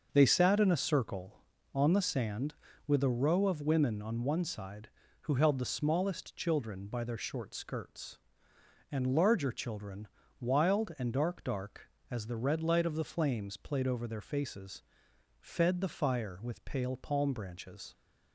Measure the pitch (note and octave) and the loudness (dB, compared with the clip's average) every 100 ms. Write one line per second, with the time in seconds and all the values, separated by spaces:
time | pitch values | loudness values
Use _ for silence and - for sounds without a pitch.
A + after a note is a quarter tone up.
0 | _ C#3+ C3+ - F3+ G3+ G3+ E3+ - D3 | _ 6 6 6 4 6 4 4 2 0
1 | A#2 G2 F#2+ - _ _ _ C3+ D3 G3 | 0 -6 -8 -18 _ _ _ 2 4 4
2 | - - A2 G#2 D3 - - - - C#3+ | 2 -2 -2 -2 -4 -6 -20 -16 0 2
3 | C3+ A#2+ C#3+ F3+ G3 D#3 D3 D#3+ C#3 G#2 | 2 2 2 4 2 0 2 4 4 2
4 | G#2+ A#2 B2 E3 E3+ - F#2+ G#2 A2+ _ | -2 -2 0 0 -2 -6 -8 -10 -16 _
5 | _ _ - C3 D#3 C3+ B2 - D3 E3+ | _ _ -2 2 4 2 -2 0 0 2
6 | G3 - - - - D#3 A2+ F#2+ G2 A#2+ | 0 -4 -12 -6 0 0 -2 -8 -6 -4
7 | A#2 A2+ - C3 G2 - - B2 - - | -4 -4 -6 -6 -8 -10 -6 -8 -8 -14
8 | - - _ _ _ _ _ _ _ C#3 | -16 -16 _ _ _ _ _ _ _ -2
9 | B2+ C3+ G3 A3 C#3 - A#2+ G#2+ G2+ G2 | 2 4 4 4 0 -2 -6 -6 -8 -10
10 | G#2+ _ _ _ A#2+ C#3 E3+ G3+ A3 - | -12 _ _ _ 0 2 4 2 0 -2
11 | B2 B2 D#3+ F3 - G2+ G2+ - - _ | -2 0 -2 -2 -4 -4 -6 -14 -20 _
12 | _ A#2+ A2 A#2 B2+ D#3+ D#3+ E3+ E3+ D#3 | _ -8 -4 -2 -2 0 2 2 0 -2
13 | D#3 - D3+ A#2 G2+ - - C#3 C3 B2 | -4 0 0 0 -4 -10 -4 -2 0 0
14 | A#2 A2 - C#3+ C#3 - F#2+ - _ _ | -2 -6 -4 -4 -4 -8 -12 -16 _ _
15 | _ _ _ _ - - E3+ F3+ F3+ - | _ _ _ _ -12 0 2 2 -4 0
16 | C#3 B2 G#2 F#2 A#2 - - C3+ B2+ C3 | 0 0 -2 -6 -6 -6 -4 -2 -2 -4
17 | - C#3+ C#3+ A#2 F#2+ F2 - F#2+ - - | -2 0 0 -2 -6 -8 -14 -14 -16 -18
18 | _ _ _ | _ _ _